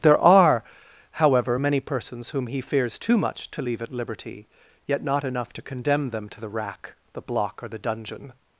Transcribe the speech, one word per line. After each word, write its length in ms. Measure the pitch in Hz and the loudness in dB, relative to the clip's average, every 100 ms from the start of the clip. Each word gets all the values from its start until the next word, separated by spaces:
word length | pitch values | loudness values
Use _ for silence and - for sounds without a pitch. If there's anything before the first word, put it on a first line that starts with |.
There 160 | 156 147 | 6 6
are, 460 | 165 196 170 120 - - - - _ | 8 8 8 4 -2 -20 -20 -20 _
however, 480 | - 151 127 120 123 | 0 4 4 2 0
many 220 | 143 143 | 2 0
persons 480 | - 135 - 120 117 | -2 -6 -6 -12 -6
whom 160 | 139 117 | -6 -4
he 160 | 131 | -6
fears 360 | - 139 123 | 0 0 0
too 220 | - - 233 | -4 0 2
much 320 | 131 - - | 2 -4 -10
to 120 | - | -6
leave 200 | 123 110 | -4 -4
at 120 | 117 | -6
liberty, 540 | 123 117 107 120 107 107 _ _ _ - | -6 -6 -8 -10 -14 -18 _ _ _ -4
yet 160 | 139 | -4
not 220 | 143 139 | 0 -2
enough 300 | 131 127 120 | -2 -4 -6
to 80 | - | -10
condemn 480 | - 127 135 143 135 | -10 -4 0 0 0
them 180 | 110 104 | -6 -8
to 120 | - | -12
the 80 | 107 | -6
rack, 460 | 110 104 95 - - _ | -6 -6 -10 -18 -20 _
the 80 | - | -14
block, 420 | - 120 101 - | -4 -2 -2 -6
or 60 | 117 | -12
the 100 | 107 | -6
dungeon. 540 | 120 110 110 110 131 - _ | -4 -4 -8 -12 -14 -20 _